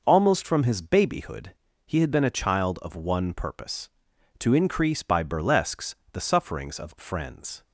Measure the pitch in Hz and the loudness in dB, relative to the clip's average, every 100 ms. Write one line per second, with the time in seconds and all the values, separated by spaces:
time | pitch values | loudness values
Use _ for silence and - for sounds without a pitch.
0 | - 180 202 190 - 156 123 98 82 196 | 6 6 6 2 2 2 2 0 2 2
1 | 170 82 - 57 - _ _ _ _ 156 | 2 -2 -10 -12 -14 _ _ _ _ 0
2 | 160 147 135 - 104 95 92 87 85 82 | 2 4 2 0 0 2 0 -2 -8 -8
3 | 82 90 90 87 76 - - - - _ | -2 0 0 -4 -8 -8 -12 -12 -14 _
4 | _ _ _ _ 117 139 185 - 156 156 | _ _ _ _ 2 4 2 0 0 -2
5 | - 85 78 80 87 139 - - - - | 0 -2 0 -2 2 2 0 -8 -12 -14
6 | _ - - 175 - 78 69 - 73 - | _ -10 0 0 0 -8 -8 -10 -14 -16
7 | - 87 67 - - - _ | -8 -6 -6 -12 -16 -18 _